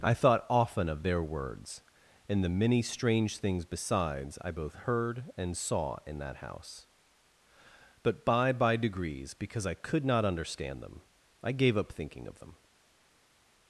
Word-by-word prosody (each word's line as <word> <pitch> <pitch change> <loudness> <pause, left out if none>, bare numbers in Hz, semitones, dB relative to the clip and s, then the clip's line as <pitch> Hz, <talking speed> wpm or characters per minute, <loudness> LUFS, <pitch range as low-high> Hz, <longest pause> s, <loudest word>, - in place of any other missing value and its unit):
I 115 +2 +5
thought 115 -1 +6
often 120 -8 +3
of 75 +1 -6
their 90 -2 +2
words, 75 -4 -7 0.5
and 100 -1 +2
the 90 - +1
many 115 +6 +4
strange 110 -3 +1
things 90 -6 -1
besides 70 -4 -2
I 90 - -5
both 80 0 -7
heard 120 +3 -2
and 90 -1 -4
saw - - -1
in 75 0 -9
that 70 -2 -8
house; - - -13 1.1
but - - 0
by 125 +3 +5
by 115 -2 +4
degrees, 85 - -3
because 105 0 -6
I - - -1
could 160 -4 -2
not 120 -4 +4
understand 80 -8 -3
them, - - -16 0.4
I 115 - 0
gave 130 -3 +5
up 105 - -1
thinking - - -10
of - - -15
them. - - -20
100 Hz, 160 wpm, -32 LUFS, 80-115 Hz, 1.1 s, thought